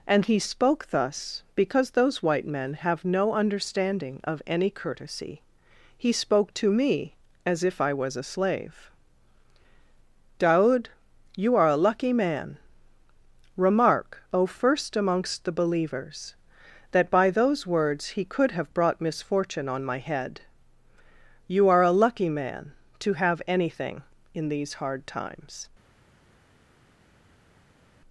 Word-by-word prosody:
And 200 -1 +4
he 215 0 +3
spoke 265 +9 +1
thus - - -3
because 255 +6 +1
those 250 -1 +2
white 155 -3 +1
men 140 -2 -5
have 170 +2 -3
no 190 +4 +1
understanding 195 -8 -2
of 155 -2 -5
any 175 +4 +1
courtesy 200 - -10 0.5
he 240 - 0
spoke 210 -3 +2
to 210 -3 +2
me 250 +7 0 0.3
as 180 -1 0
if 185 0 0
I 140 - +1
was 130 -2 -4
a 125 - -6
slave: 185 +5 -4 1.5
'Daoud, 210 +8 +5 0.5
you 225 +5 +2
are 165 - +6
a 145 -2 +3
lucky 220 - +2
man' 180 - -1 1.0
remark, 195 +6 +3
O 185 0 +3
First 255 +5 0
amongst 185 -3 -1
the 180 - -2
Believers! 160 -4 -3 0.6
that 180 -1 +3
by 190 0 +6
those 250 +5 +1
words 155 0 -1
he 195 - -2
could 265 +7 +1
have 160 -3 -5
brought 170 -2 +1
misfortune 165 -1 -3
on 130 +1 -4
my 125 0 -4
head 135 -1 -6 1.0
'you 195 +1 +4
are 180 0 +7
a 175 0 +5
lucky 210 -2 +3
man 145 -1 -6 0.2
to 205 - -1
have 175 -4 0
anything 175 -4 -2 0.3
in 160 -3 -5
these 145 0 -6
hard 135 -1 -6
times. - - -11
180 Hz, 130 wpm, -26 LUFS, 155-205 Hz, 1.5 s, are